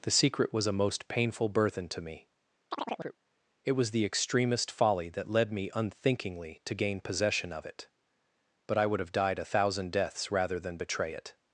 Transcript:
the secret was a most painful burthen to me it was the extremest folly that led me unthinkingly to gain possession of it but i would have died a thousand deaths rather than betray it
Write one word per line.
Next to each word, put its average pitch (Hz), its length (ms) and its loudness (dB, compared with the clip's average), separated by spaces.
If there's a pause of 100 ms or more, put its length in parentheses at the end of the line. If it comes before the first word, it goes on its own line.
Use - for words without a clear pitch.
the 110 80 -4
secret - 400 2
was 107 140 0
a 104 80 2
most 98 340 0
painful 117 420 0
burthen 101 400 2
to - 120 -6
me 80 260 -12 (1400)
it 135 100 0
was 120 200 2
the 113 120 2
extremest 123 680 0
folly 95 380 2
that 90 200 -6
led 110 220 2
me 98 200 -4
unthinkingly 92 920 -2
to 117 100 -6
gain 101 240 0
possession 92 540 -2
of 78 120 -8
it - 260 -16 (760)
but 107 140 2
i 107 80 4
would 104 120 0
have 90 140 -6
died 98 240 2
a 85 80 -6
thousand 98 480 0
deaths 95 400 -2
rather 92 300 0
than 87 160 -6
betray 82 360 -4
it - 220 -12 (200)